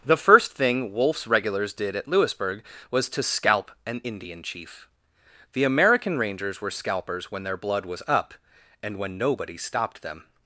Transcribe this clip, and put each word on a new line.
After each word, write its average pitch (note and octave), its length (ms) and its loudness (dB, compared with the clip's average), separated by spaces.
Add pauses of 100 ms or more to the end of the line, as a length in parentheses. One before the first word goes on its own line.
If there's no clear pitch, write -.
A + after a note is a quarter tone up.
The D3+ 140 4
first G#3+ 360 6
thing B2 400 0
Wolfe's B2+ 340 0
regulars G#2 460 2
did G2 220 -4
at G#2 140 -6
Louisbourg A#2 560 0 (260)
was B2+ 200 0
to - 120 -4
scalp - 500 2 (140)
an A#2+ 180 -6
Indian F2+ 400 -10
chief. - 440 -12 (680)
The C3 100 0
American E3+ 560 4
rangers G2 420 -4
were G2+ 80 -4
scalpers F#2 640 -6
when F#2+ 140 -6
their F#2+ 120 -4
blood G2+ 300 -2
was F2 200 -8
up - 280 0 (480)
and G#2 160 -6
when F#2+ 180 -6
nobody F#2+ 400 -2
stopped - 460 -6
them. D#2 220 -12 (200)